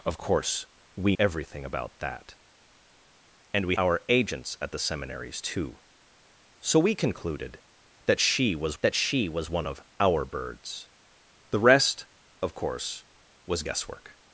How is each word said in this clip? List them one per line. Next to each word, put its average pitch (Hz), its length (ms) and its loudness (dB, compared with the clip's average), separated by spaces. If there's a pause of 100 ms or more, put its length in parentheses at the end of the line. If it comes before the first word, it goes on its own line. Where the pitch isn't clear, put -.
Of 85 120 -2
course - 480 -2 (300)
we 98 220 2
everything 80 460 -2
about 67 360 -8
that: 67 340 -8 (1200)
and 101 120 0
we 90 100 2
our 90 320 4
agents 101 540 0
at 73 80 -8
the 76 80 -6
seminaries 64 640 -6
too; 69 340 -4 (800)
so - 200 2
we 196 160 4
concluded 82 640 -4 (480)
that 101 120 4
she 113 360 2
was 78 280 -2
that 113 120 2
she 120 340 0
was 80 220 -4
one 82 160 0
of 69 160 -8 (180)
our 85 240 4
birds; 64 640 -10 (600)
the 107 100 0
rest, 127 460 6 (360)
of 87 120 -4
course, - 500 -6 (420)
was 85 160 -2
guesswork. - 540 -10 (180)